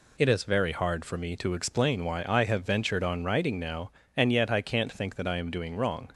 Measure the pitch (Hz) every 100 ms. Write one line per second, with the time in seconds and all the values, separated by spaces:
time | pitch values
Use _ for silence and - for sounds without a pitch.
0 | _ - 139 104 - 101 90 - 87 85
1 | - 90 87 87 95 87 - - 135 110
2 | 85 85 - 117 107 107 87 101 110 95
3 | 90 87 87 117 175 95 82 80 90 _
4 | _ - 123 120 113 110 - 117 110 -
5 | 98 - 90 87 85 87 82 87 123 80
6 | 82